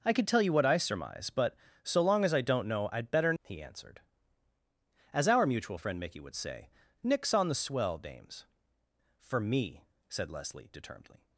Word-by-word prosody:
"I 230 - +3
could 235 -3 +1
tell 235 +2 +5
you 195 -4 +2
what 150 -2 +5
I 135 - +6
surmise, 105 - -3
but - - 0 0.3
so 175 - +3
long 200 +3 +4
as 180 - +2
I 145 - +4
don't 125 -3 0
know 105 -2 -2
I'd 115 +1 -5
better," 160 +1 +4
he 90 -6 -12
answered. 70 - -15 1.1
"As 145 +6 +1
our 240 +1 +7
mutual 120 -4 -2
friend 95 -5 -5
Mickey 85 -3 -9
would 70 -3 -15
say, - - -8 0.3
'Nix 260 0 +1
on 195 -4 +4
the 145 - -1
Swell 125 - -1
Dames,' 65 -5 -15 0.7
for - - -3
me!" 110 - -2 0.3
said - - -5
Leslie - - -10
determinedly. - - -17
130 Hz, 185 wpm, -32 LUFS, -, 1.1 s, our